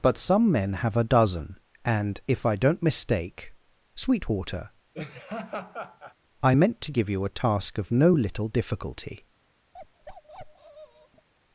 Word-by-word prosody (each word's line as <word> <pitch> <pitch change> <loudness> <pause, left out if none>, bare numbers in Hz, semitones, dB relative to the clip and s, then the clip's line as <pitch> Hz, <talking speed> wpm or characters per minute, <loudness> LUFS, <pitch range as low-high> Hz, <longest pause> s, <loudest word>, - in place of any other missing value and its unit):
But 125 -3 +3
some 195 - +4
men 100 - 0
have 115 +4 -3
a 115 - +4
dozen, 110 - +2 0.3
and 105 -4 -1
if 130 -3 -1
I 115 -3 +2
don't 135 - +1
mistake" 160 -2 0 0.4
"Sweetwater, 115 - -2 1.7
I 130 0 +5
meant 180 - +3
to 150 - -2
give 115 -8 -1
you 95 -1 -3
a 100 - -3
task 100 +2 -1
of 105 +1 -6
no 150 +9 +6
little 110 - 0
difficulty. 110 - -6
115 Hz, 120 wpm, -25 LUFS, 100-150 Hz, 1.7 s, no